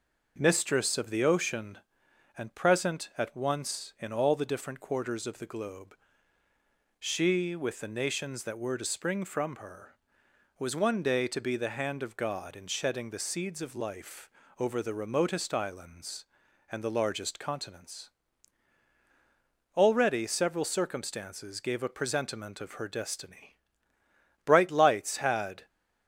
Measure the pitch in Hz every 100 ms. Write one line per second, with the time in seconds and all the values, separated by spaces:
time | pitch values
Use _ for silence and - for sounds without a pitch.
0 | _ _ _ - 151 170 - 135 - -
1 | 113 110 135 175 - 117 107 101 _ _
2 | _ _ _ - 113 - 175 180 180 160
3 | - - 117 127 135 147 139 - - _
4 | 110 110 135 147 139 135 - 131 - 131
5 | 120 113 120 - 110 113 104 92 98 -
6 | _ _ _ _ _ _ _ _ _ _
7 | - - 170 185 175 175 127 - 107 110
8 | 139 - 143 127 - 110 120 127 - -
9 | 170 196 185 - 156 135 98 92 95 _
10 | _ _ _ _ _ _ 131 147 214 220
11 | 139 127 123 139 123 120 117 113 139 143
12 | 123 - 113 98 87 98 95 - 135 123
13 | 117 104 - 175 185 160 151 127 110 92
14 | - - - _ - - 123 120 110 107
15 | 107 135 170 180 - 123 101 92 87 85
16 | - - - _ _ _ _ 110 110 113
17 | 107 101 95 - - 143 - 87 92 -
18 | - _ _ _ _ _ _ _ _ _
19 | _ _ _ _ _ _ _ - 208 226
20 | 233 123 110 - 175 165 151 - 170 131
21 | - 113 98 92 101 101 - 123 123 -
22 | 135 147 131 113 104 101 104 - 110 120
23 | 107 - 95 92 - _ _ _ _ _
24 | _ _ _ _ - 160 180 151 156 107
25 | - - 135 117 98 92 - _ _ _